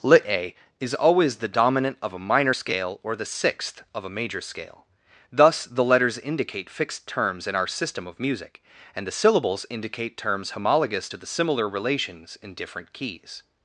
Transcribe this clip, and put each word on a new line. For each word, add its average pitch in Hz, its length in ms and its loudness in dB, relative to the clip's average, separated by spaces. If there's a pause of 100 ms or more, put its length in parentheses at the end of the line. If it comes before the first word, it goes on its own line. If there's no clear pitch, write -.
Lit 147 220 8
a 90 300 -4 (240)
is 123 160 -4
always 160 420 4
the - 100 -4
dominant 131 540 2
of 101 120 -6
a 92 60 -10
minor 127 360 2
scale 92 500 -4
or 110 120 -4
the 107 100 -6
sixth - 580 -4 (100)
of 101 120 -8
a 92 40 -8
major 101 300 -6
scale. - 460 -14 (460)
Thus 151 340 6
the 123 180 0
letters 123 340 4
indicate 120 520 -6
fixed - 360 -8
terms 95 420 -4
in 98 80 -4
our 92 120 0
system 101 400 -6
of 87 120 -14
music, 120 440 -6 (320)
and 101 100 -8
the 95 60 -6
syllables 131 580 4
indicate 113 480 -8
terms 98 340 -4
homologous 107 580 0
to 101 100 -12
the 95 80 -14
similar 143 420 0
relations 101 760 -4
in 98 120 -14
different 87 380 -12
keys. - 500 -12 (220)